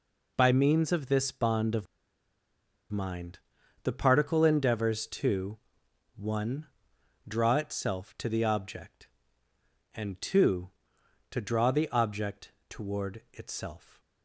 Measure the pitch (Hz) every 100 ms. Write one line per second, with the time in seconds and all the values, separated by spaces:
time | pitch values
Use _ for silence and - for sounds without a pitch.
0 | _ _ _ - 127 127 139 156 160 170
1 | 131 135 131 - 117 110 110 110 101 _
2 | _ _ _ _ _ _ _ _ _ 104
3 | 95 90 87 - _ _ _ _ - -
4 | 135 131 147 160 160 151 127 110 113 110
5 | - - 135 98 95 107 _ _ _ _
6 | _ 107 104 107 107 139 156 _ _ _
7 | _ _ - 110 113 135 151 - 120 95
8 | 92 - 120 113 113 107 101 - 85 _
9 | - _ _ _ _ _ _ _ _ -
10 | 104 92 - 190 147 90 90 _ _ _
11 | _ _ _ 123 101 117 120 139 156 123
12 | 110 101 104 - - _ _ - 101 101
13 | 98 98 _ - - - 90 80 - _
14 | _ _